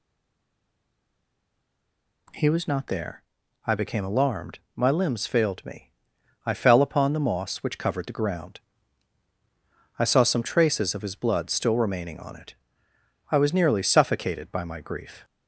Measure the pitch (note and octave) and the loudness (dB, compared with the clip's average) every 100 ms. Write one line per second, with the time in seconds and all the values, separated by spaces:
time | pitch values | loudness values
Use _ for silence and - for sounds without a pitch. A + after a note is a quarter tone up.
0 | _ _ _ _ _ _ _ _ _ _ | _ _ _ _ _ _ _ _ _ _
1 | _ _ _ _ _ _ _ _ _ _ | _ _ _ _ _ _ _ _ _ _
2 | _ _ _ - D3+ E3 D#3+ C#3 - F2+ | _ _ _ 0 2 2 -2 -4 -2 -4
3 | E2 - _ _ _ _ - G#2+ G2+ A2 | -4 -12 _ _ _ _ -2 -2 -2 -4
4 | F#2+ A2 C#3 G2 F#2 - _ - B2+ D#3+ | -2 0 0 -2 -10 -16 _ 0 2 2
5 | F3+ A2+ - A#2+ G#2+ F#2 - - _ _ | -2 -4 0 2 2 -2 -12 -16 _ _
6 | _ _ _ _ - G#2+ C3 B2 C#3+ D3 | _ _ _ _ -6 2 6 8 6 2
7 | C#3 D3+ C#3 F2+ G2 - - - G#2+ F#2 | 0 0 -2 -2 -4 -6 -6 -2 -2 -2
8 | F2+ A#2 G#2+ E2+ F2+ - _ _ _ _ | -8 -4 -4 -4 -10 -18 _ _ _ _
9 | _ _ _ _ _ _ _ _ _ - | _ _ _ _ _ _ _ _ _ -4
10 | A#2 C#3 A#2+ A#2+ A2+ - D#3+ - G2 G2 | 2 4 4 0 0 2 2 0 -4 -4
11 | G2+ F#2 A#2 F#2 E2 - A#2+ A#2 G#2+ F#2 | -8 -4 -2 -2 -2 -2 0 0 0 -2
12 | E2+ D#2 E2+ - - - _ _ _ _ | -8 -10 -14 -14 -18 -20 _ _ _ _
13 | _ _ _ D3 D3 F3+ E3+ G#2 - D#3+ | _ _ _ 2 2 4 2 2 4 4
14 | C#3 B2+ F#2+ D#2 D2+ F2+ E2+ E2 - E2 | 4 0 -4 -6 -6 -8 -6 -10 -8 -10
15 | E2+ - - _ | -10 -20 -20 _